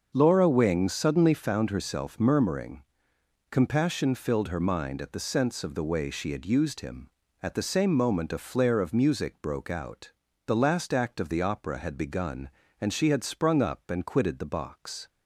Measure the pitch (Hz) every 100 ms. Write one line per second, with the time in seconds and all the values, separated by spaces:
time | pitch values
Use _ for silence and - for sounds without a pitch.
0 | _ 127 151 190 180 127 113 87 92 -
1 | 156 156 165 151 - 104 110 98 - 73
2 | 71 - 110 147 101 69 62 73 _ _
3 | _ _ _ _ _ - 127 147 170 -
4 | 135 127 - 110 95 85 90 87 69 69
5 | 71 98 - 147 123 - 85 71 78 82
6 | 71 - 76 69 78 127 156 - 65 64
7 | 67 _ _ _ 92 - - 190 196 143
8 | 123 90 80 82 - 123 123 117 87 113
9 | 143 139 76 _ - 71 - 85 62 57
10 | - _ _ _ - 113 139 170 - 131
11 | 120 - 80 82 92 104 - 65 82 69
12 | 76 90 87 65 69 _ _ _ 104 -
13 | 156 139 - - 160 156 98 69 - 90
14 | - - 90 65 76 85 65 - - -
15 | - _